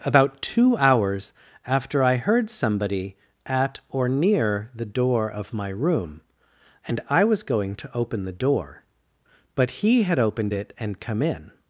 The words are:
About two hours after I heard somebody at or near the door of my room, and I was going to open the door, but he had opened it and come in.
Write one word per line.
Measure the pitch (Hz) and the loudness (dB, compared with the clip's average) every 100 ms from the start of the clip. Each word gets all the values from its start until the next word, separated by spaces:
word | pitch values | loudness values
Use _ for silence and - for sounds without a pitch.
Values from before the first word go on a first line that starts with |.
About | 143 135 139 - | 4 4 4 -2
two | - - 254 247 | -4 2 2 4
hours | 135 127 98 98 - _ - - - | 4 4 2 -2 -8 _ -20 -18 -4
after | 131 - 143 | -4 0 0
I | 127 127 | 2 2
heard | 151 240 220 | 2 0 0
somebody | - 117 104 101 98 98 - _ _ | -2 0 0 0 -2 -4 -12 _ _
at | - 131 131 - _ | -4 -2 -2 -4 _
or | 135 127 | -2 0
near | 135 175 196 110 104 110 | 2 2 2 2 -2 -4
the | 113 110 | -10 -6
door | 127 127 120 110 | 0 2 2 0
of | 107 101 | -4 -6
my | 107 101 | -6 -6
room, | 98 156 147 82 76 _ _ _ _ _ _ - | -2 0 0 -4 -10 _ _ _ _ _ _ -6
and | 117 - | -6 0
I | 147 | 2
was | 220 220 | 2 0
going | - 113 98 101 | 0 0 0 -6
to | - | -8
open | 120 117 107 | -4 -2 -4
the | 95 | -6
door, | 90 131 123 73 76 _ _ _ _ _ _ _ - | -2 0 0 -4 -16 _ _ _ _ _ _ _ -2
but | 127 - | -2 0
he | 214 247 | 2 2
had | 185 156 | 2 2
opened | 110 110 104 | 2 0 -2
it | 98 104 - | -2 -6 -8
and | 107 98 | -8 -6
come | - 110 | -4 -2
in. | 156 87 78 _ | -2 -4 -10 _